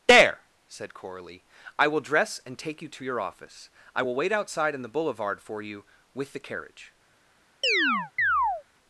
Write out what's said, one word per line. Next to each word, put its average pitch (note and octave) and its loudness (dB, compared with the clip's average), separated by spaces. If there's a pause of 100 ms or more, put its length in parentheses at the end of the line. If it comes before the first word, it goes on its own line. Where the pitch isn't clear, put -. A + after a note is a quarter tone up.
"There!" G3+ 8 (260)
said - -14
Coralie, F#2 -14 (320)
"I C#3+ 6
will D3+ 0
dress D3+ -2
and B2+ -14
take D#3 -10
you D#3 -14
to - -14
your B2+ -4
office. - -10 (240)
I B2 0
will B2+ 0
wait D#3+ 0
outside D#3+ -2
in C3 -10
the A2+ -14
boulevard A2 -4
for G#2+ -8
you G#2 -12 (280)
with C3+ -8
the C3+ -10
carriage." - -14 (2000)